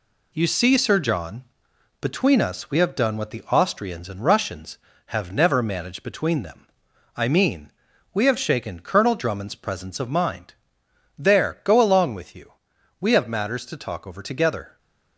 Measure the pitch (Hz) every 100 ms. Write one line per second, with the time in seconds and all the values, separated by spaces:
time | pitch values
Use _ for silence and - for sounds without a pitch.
0 | _ _ _ 156 165 - 247 262 - 196
1 | 123 92 82 110 - _ _ _ _ _
2 | 131 - 262 269 101 - - 147 175 -
3 | 113 107 107 110 - 131 185 - 98 85
4 | 87 92 127 214 - 78 78 - _ _
5 | _ 110 90 98 170 135 110 92 87 90
6 | - - 160 160 85 - _ _ _ _
7 | _ - 120 165 185 85 73 _ _ _
8 | _ 196 269 240 - 127 113 87 - 196
9 | 233 233 120 101 101 - - 95 92 -
10 | 120 160 170 95 87 _ _ _ _ _
11 | _ - 151 202 101 - - 226 220 190
12 | 165 101 85 90 - _ _ _ _ _
13 | 202 226 113 113 104 120 - 156 - 85
14 | 98 90 - 131 160 110 - _ _ _
15 | _